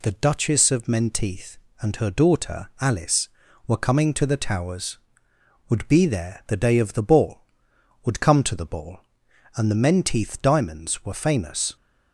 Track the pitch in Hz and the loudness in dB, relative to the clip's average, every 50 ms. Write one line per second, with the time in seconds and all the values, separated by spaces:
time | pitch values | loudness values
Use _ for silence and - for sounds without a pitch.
0 | - 110 98 _ - 147 156 - - - 151 131 - - 135 123 - - 117 117 | -4 -4 -4 _ 0 0 0 0 -2 0 2 2 2 2 2 0 0 -2 0 0
1 | 117 113 - - - 98 92 - - - - - _ _ _ _ - 104 - - | 0 0 0 -2 -2 -2 -4 -8 -14 -18 -20 -20 _ _ _ _ -6 -6 -4 -2
2 | 117 101 92 - 151 175 165 - - - 80 - - - _ - 127 135 117 87 | -4 -4 2 2 4 4 4 2 0 -8 -10 -12 -12 -16 _ -4 -2 -2 -2 -2
3 | 82 - - - - - _ _ _ _ _ _ - - - - - - 127 147 | -4 -4 -4 -4 -4 -6 _ _ _ _ _ _ -4 -4 -2 0 0 2 2 2
4 | 156 156 143 - 151 135 143 135 - - 107 90 87 90 90 90 - - - _ | 2 0 0 0 0 0 0 -2 -2 -4 -4 -4 -4 -8 -8 -8 -10 -12 -12 _
5 | _ _ _ _ _ _ _ _ _ _ _ _ _ _ 117 104 - - 143 165 | _ _ _ _ _ _ _ _ _ _ _ _ _ _ -2 -2 2 4 4 4
6 | 190 165 110 90 82 90 95 - _ - 110 95 127 120 120 120 113 101 - 117 | 4 4 0 -4 -8 -10 -14 -16 _ -6 -4 0 2 2 2 2 0 0 -4 -6
7 | 107 - 160 147 104 80 - _ _ _ _ _ _ _ _ _ _ _ _ _ | 2 4 4 4 4 2 -6 _ _ _ _ _ _ _ _ _ _ _ _ _
8 | _ 123 110 - - 156 147 143 127 - 107 80 82 80 - 82 78 85 95 - | _ -4 -4 2 4 4 6 6 4 0 -4 -6 -6 -8 -8 -10 -10 -12 -18 -18
9 | _ _ _ _ _ _ _ _ _ - _ - 110 107 104 107 120 147 180 185 | _ _ _ _ _ _ _ _ _ -14 _ -2 0 0 2 2 4 4 2 2
10 | 175 - - 117 101 - - - - 135 151 156 117 80 78 78 80 82 - - | 2 0 -2 -2 -2 -4 -10 0 2 2 2 2 0 -2 -6 -12 -8 -10 -10 -8
11 | - 104 92 - - 151 151 120 85 - - - - - - _ _ _ _ _ | -8 -10 -10 -4 -2 0 0 0 -2 -4 -6 -6 -6 -6 -8 _ _ _ _ _
12 | _ _ | _ _